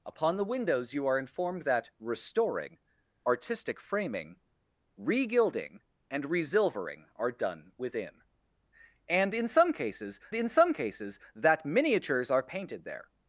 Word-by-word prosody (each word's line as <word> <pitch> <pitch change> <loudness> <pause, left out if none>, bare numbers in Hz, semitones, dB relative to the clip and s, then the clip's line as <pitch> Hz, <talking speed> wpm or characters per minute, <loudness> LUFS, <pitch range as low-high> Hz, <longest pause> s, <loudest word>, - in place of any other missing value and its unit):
Upon 160 +4 0
the 200 - 0
windows 220 - -1
you 140 -1 -2
are 135 0 +3
informed 180 +7 -5
that 120 -6 0
"restoring," 225 - -1 0.5
"artistic 235 -1 0
framing," 185 - -4 0.6
"regilding," 245 - +1 0.3
and 140 +1 -3
"resilvering" 165 - 0
are 125 - -1
done 90 -7 -6
within. 125 0 -7 0.8
And, 190 +3 +4
in 235 +1 0
some 325 +7 +6
cases 100 - -5
in 235 +1 0
some 325 +5 +6
cases, 100 - -6 0.2
that 160 +7 +4
"miniatures" 145 - +2
are 130 0 +4
painted 190 +4 -9
there. - - -11
165 Hz, 125 wpm, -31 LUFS, -, 0.8 s, some